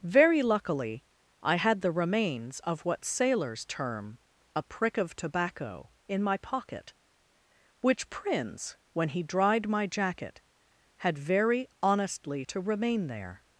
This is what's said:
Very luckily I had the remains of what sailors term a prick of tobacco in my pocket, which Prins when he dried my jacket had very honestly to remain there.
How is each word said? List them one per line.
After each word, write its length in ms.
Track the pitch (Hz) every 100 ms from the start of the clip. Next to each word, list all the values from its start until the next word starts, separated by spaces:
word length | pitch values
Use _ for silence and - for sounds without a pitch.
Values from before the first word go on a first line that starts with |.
Very 400 | 170 240 320 320
luckily 640 | 247 208 - 147 113 113 _ _ _ _
I 140 | - 175
had 240 | 220 208
the 100 | 180
remains 680 | 165 170 220 202 123 117 -
of 240 | - 160
what 200 | 175 -
sailors 600 | - - 254 247 135 110
term 520 | - - 131 110 104 120 _ _ _
a 80 | 208
prick 340 | - - 226 233
of 180 | 175
tobacco 760 | - 160 175 175 - 120 85 - _ -
in 160 | 196
my 140 | 202 196
pocket, 560 | - 262 - - - _ _ _ _ _ _ _ _ _
which 260 | 254 254 -
Prins 680 | - 415 269 113 - - - _
when 160 | 165 160
he 120 | 151
dried 460 | 160 185 196 226 208
my 180 | 208 202
jacket 560 | - 190 175 107 - _ _ _ _ _ _
had 200 | 185 147
very 500 | 143 190 226 240 254 _
honestly 600 | 196 202 196 - - 143 -
to 120 | -
remain 480 | 92 110 233 233 160
there. 360 | 113 92 90 _